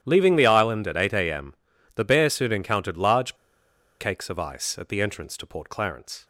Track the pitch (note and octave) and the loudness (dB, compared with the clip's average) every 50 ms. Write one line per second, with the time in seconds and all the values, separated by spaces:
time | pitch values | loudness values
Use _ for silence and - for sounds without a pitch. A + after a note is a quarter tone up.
0 | _ B2+ D#3+ G3 F#3 F#3+ F3+ D#3 C3 A2+ A2 A2 A2 A2+ A2+ G#2+ G2+ F2+ D#2 E2+ | _ 2 2 4 4 4 4 6 6 6 8 6 6 4 0 -2 -4 -4 -2 0
1 | F#2+ G2+ G#2+ G2+ F2+ E2 D2+ D2 C#2+ C#2 _ _ _ _ _ _ _ _ _ - | 0 0 0 0 -2 -2 -4 -6 -8 -12 _ _ _ _ _ _ _ _ _ -6
2 | A2 G2+ C3 D3+ D#3+ D3 - - C3+ A#2 A2 G2+ F#2 - A2 G2+ F#2 G2 E2 E2+ | 0 2 4 4 4 2 0 -2 -2 -2 -2 -4 -2 -2 -2 -2 -2 -4 -4 0
3 | F#2+ G2+ A2+ B2+ B2+ - - _ _ _ _ _ _ _ _ _ _ _ _ _ | 2 2 4 2 0 -4 -10 _ _ _ _ _ _ _ _ _ _ _ _ _
4 | - G#2+ F#2 - - - F#2 F2+ E2 D2 C2+ - - - - - F#2 _ G#2 G2+ | -6 -6 -6 -6 -8 -8 -6 -6 -6 -8 -8 -8 -8 -8 -8 -8 -10 _ -2 -2
5 | G2+ G#2 - - F2+ E2+ - - - _ - E2 - - - - G#2+ F#2+ D2 A#1+ | -2 -2 -4 -8 -14 -14 -14 -16 -16 _ -12 -12 -12 -10 -6 -6 -4 -4 -6 -10
6 | - - - - - | -14 -18 -18 -18 -16